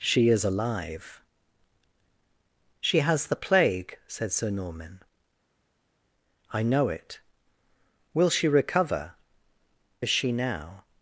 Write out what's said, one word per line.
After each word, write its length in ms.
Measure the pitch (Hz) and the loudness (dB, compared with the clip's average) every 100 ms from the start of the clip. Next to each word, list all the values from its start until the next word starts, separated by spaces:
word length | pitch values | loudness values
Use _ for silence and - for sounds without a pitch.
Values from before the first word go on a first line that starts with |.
"She 260 | - 127 117 | 2 4 6
is 140 | 110 | 4
alive." 760 | 98 95 120 107 80 80 - - _ _ _ _ _ _ _ _ _ _ _ _ _ _ _ _ | 2 0 -2 -4 -6 -12 -14 -20 _ _ _ _ _ _ _ _ _ _ _ _ _ _ _ _
"She 220 | - 165 | 0 2
has 260 | 143 156 - | 2 0 -2
the 80 | |
plague?" 640 | - - 190 139 92 90 - _ | -6 2 4 4 0 -8 -18 _
said 240 | - 107 | -6 -4
Sir 180 | - 110 | -2 -4
Norman. 540 | 98 90 82 82 92 _ _ _ _ _ _ _ _ _ _ _ _ _ _ _ | -4 -6 -10 -14 -18 _ _ _ _ _ _ _ _ _ _ _ _ _ _ _
"I 120 | 110 | -2
know 260 | 113 139 123 | 2 2 0
it." 320 | 80 _ - _ _ _ _ _ _ _ _ _ | -2 _ -20 _ _ _ _ _ _ _ _ _
"Will 160 | 156 175 | 0 2
she 200 | - 160 | 2 4
recover?" 640 | 143 - 180 165 80 80 - _ _ _ _ _ _ _ _ | 4 4 0 0 -4 -6 -18 _ _ _ _ _ _ _ _
"Is 100 | 117 | -4
she 220 | - 131 | -2 -2
now?" 520 | 120 127 87 78 95 _ _ | -2 -2 -6 -10 -16 _ _